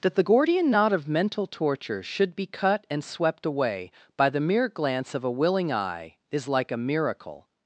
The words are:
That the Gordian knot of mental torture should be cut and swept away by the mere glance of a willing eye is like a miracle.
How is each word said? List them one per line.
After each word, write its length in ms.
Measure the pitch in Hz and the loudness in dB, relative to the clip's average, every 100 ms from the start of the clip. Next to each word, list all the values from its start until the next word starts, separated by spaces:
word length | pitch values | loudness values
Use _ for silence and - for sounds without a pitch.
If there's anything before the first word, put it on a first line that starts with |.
That 140 | 185 | 2
the 80 | 185 | 2
Gordian 500 | 180 233 311 349 330 | 4 4 6 2 4
knot 220 | 214 214 | 4 4
of 160 | 190 147 | 0 0
mental 400 | 156 202 - 190 | 0 0 -2 -6
torture 560 | - 151 135 - 101 | -2 0 0 -4 -6
should 320 | 90 - 196 | -6 -2 -2
be 100 | 175 | 0
cut 400 | 190 - 190 208 _ | -8 0 2 2 _
and 160 | 147 | -6
swept 440 | - - 165 - 160 | -6 0 0 0 -4
away 440 | 143 123 98 92 _ _ | 0 0 -2 -8 _ _
by 140 | - 139 | 0 2
the 100 | 143 | 2
mere 300 | 151 214 254 | 0 0 0
glance 460 | - 147 131 127 | -2 -2 -2 -4
of 80 | 139 | -4
a 80 | 123 | -4
willing 420 | 123 160 190 170 | 0 0 2 0
eye 440 | 113 95 85 82 _ _ | -2 -4 -8 -12 _ _
is 180 | 147 139 | -6 0
like 240 | 135 131 | -2 -2
a 60 | 120 | -4
miracle. 720 | 123 151 147 104 90 71 _ _ | -2 0 -2 -4 -12 -16 _ _